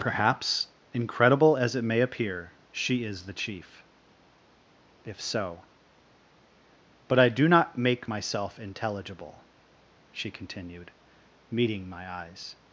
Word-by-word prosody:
Perhaps, -, -, +1 dB, 0.3 s
incredible 125 Hz, +6 st, +6 dB
as 125 Hz, 0 st, 0 dB
it 125 Hz, -, -2 dB
may 115 Hz, +1 st, +2 dB
appear, 100 Hz, -9 st, -3 dB, 0.2 s
she 125 Hz, -2 st, -1 dB
is 100 Hz, -5 st, -8 dB
the 100 Hz, -, -12 dB
chief. -, -, -8 dB, 1.2 s
If -, -, -12 dB
so -, -, -4 dB, 1.5 s
But 130 Hz, -, +4 dB
I 125 Hz, -1 st, +9 dB
do 130 Hz, +7 st, +3 dB
not 170 Hz, 0 st, +5 dB
make 125 Hz, -1 st, 0 dB
myself 105 Hz, -1 st, -5 dB
intelligible," 100 Hz, -2 st, -9 dB, 0.7 s
she -, -, -7 dB
continued, 85 Hz, -2 st, -14 dB, 0.6 s
meeting 110 Hz, -5 st, -1 dB
my 90 Hz, +1 st, -13 dB
eyes. 90 Hz, 0 st, -12 dB
110 Hz, 115 wpm, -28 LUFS, 95-125 Hz, 1.5 s, I